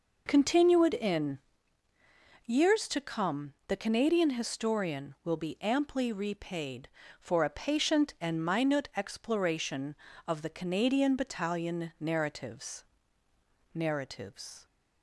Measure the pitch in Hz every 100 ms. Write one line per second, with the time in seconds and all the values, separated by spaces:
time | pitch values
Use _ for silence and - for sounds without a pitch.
0 | _ _ - 285 277 339 349 349 330 247
1 | 220 165 147 135 _ _ _ _ _ _
2 | _ _ _ - - 240 349 427 - 285
3 | - - 185 143 147 - - 190 220 226
4 | 294 339 320 247 226 - 226 220 180 139
5 | 139 - 170 160 160 - 202 262 285 269
6 | 247 196 208 202 - 175 139 127 - -
7 | - - - 170 151 - - 294 - 302
8 | 294 - 165 160 165 202 269 285 277 -
9 | 202 - - 214 180 160 - 143 139 147
10 | - - - 156 156 - 180 185 254 277
11 | 277 262 - - 170 175 170 175 165 _
12 | 156 160 151 - 120 117 - - _ _
13 | _ _ _ _ _ _ _ 165 160 147
14 | 131 - 101 - - - _ _ _ _